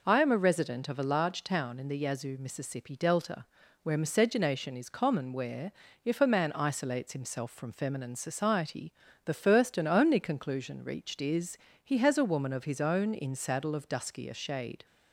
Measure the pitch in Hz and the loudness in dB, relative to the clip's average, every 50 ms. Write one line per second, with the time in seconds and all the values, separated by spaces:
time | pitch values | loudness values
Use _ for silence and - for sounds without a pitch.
0 | _ 185 208 269 311 285 240 208 185 185 165 170 151 - 120 123 131 - 165 139 | _ 6 6 6 6 4 4 6 6 4 4 4 0 -2 -4 -6 -6 -6 -4 -2
1 | 135 135 143 156 165 180 185 - _ - 196 170 135 120 120 131 135 139 143 143 | 0 0 2 2 2 0 -2 -6 _ -2 -2 -2 -2 -2 -6 -8 -6 -6 -4 -2
2 | 147 139 139 131 143 139 135 131 135 131 - - 151 - - - _ - 139 - | -2 -2 -2 -4 -4 -8 -8 -8 -8 -10 -8 -8 -10 -8 -10 -10 _ -10 -6 0
3 | 170 170 175 175 - - - - - _ _ _ - _ _ _ _ 160 156 151 | 2 4 4 4 2 -4 -12 -12 -12 _ _ _ -20 _ _ _ _ -2 0 0
4 | 160 151 - 214 226 233 - 240 185 147 135 131 - 143 127 123 123 - - - | 0 2 4 4 4 4 4 0 2 2 0 -2 -6 -8 -8 -10 -12 -12 -2 2
5 | 240 269 262 165 131 127 127 131 127 120 120 120 147 202 _ - - - - _ | 2 2 2 2 -2 -4 -4 -6 -6 -6 -6 -8 -10 -10 _ -16 -20 -20 -20 _
6 | _ 233 240 - 285 254 226 190 170 151 - 156 147 147 135 - - 127 123 123 | _ -4 2 4 4 4 6 4 2 2 0 0 0 0 0 -2 -4 -4 -4 -4
7 | 123 - - 139 123 - - 127 117 120 - - - 117 110 - 147 135 139 135 | -4 -6 -10 -8 -8 -6 -6 -6 -6 -6 -8 -12 -12 -12 -6 -4 -4 -4 -4 -4
8 | 127 120 123 - - 165 - - 208 214 220 185 160 - - - 151 160 _ _ | -6 -8 -8 -8 -8 -8 -6 0 2 2 2 2 0 -4 -8 -12 -12 -12 _ _
9 | _ - - _ _ - 156 - - 196 208 233 247 - - 185 160 151 170 202 | _ -20 -20 _ _ -6 -6 2 6 6 8 8 6 4 0 -2 0 4 6 6
10 | 285 330 277 165 - - 156 135 - 151 135 135 127 - 139 131 123 131 139 - | 6 6 4 2 0 -2 -6 -4 -4 -4 -4 -4 -4 -8 -12 -10 -8 -8 -8 -8
11 | - - - - 139 143 160 170 175 175 - _ - - _ _ _ - 277 233 | -8 -10 -8 -4 -2 -2 0 -2 -2 -4 -12 _ -20 -20 _ _ _ -2 0 4
12 | 240 294 277 302 277 202 165 143 139 131 135 131 - 151 139 - 147 151 170 190 | 4 4 4 4 2 2 2 0 0 -2 -4 -4 -4 -4 -2 0 0 0 2 2
13 | 202 220 220 - 147 131 131 - - - 127 139 151 156 151 151 139 _ 135 123 | 0 -2 -4 -4 -4 -6 -6 -4 -2 -2 -2 0 0 -2 -4 -4 -4 _ -6 -6
14 | - - - - 123 127 120 - - - 143 131 120 - - _ - _ _ _ | -6 -8 -10 -10 -10 -10 -8 -8 -6 -6 -6 -6 -6 -8 -10 _ -18 _ _ _
15 | _ _ | _ _